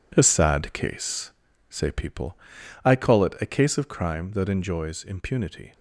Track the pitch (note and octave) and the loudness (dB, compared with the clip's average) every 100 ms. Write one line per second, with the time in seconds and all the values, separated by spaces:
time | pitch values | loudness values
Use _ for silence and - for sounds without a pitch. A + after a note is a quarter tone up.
0 | _ - C3+ - D#2 D2 - - - - | _ 4 4 6 4 2 -2 -6 -6 -6
1 | - - - _ _ _ _ - D2+ - | -8 -8 -10 _ _ _ _ -4 -4 -4
2 | D2 - B1+ - - - - - C3 C3 | -8 -8 -10 -10 -20 -20 -20 -2 2 4
3 | - A2 F2+ - G#2+ - C#3 - C#3 - | 4 4 4 0 -6 0 2 0 -6 -4
4 | F2 D#2+ F#2 G#2 F#2+ F#2+ F2+ E2 D#2+ D#2+ | -4 -4 -4 -2 0 -2 -2 -4 -6 -10
5 | - F#2+ - C3 E2+ - - _ | -10 -10 -4 -4 -4 -8 -20 _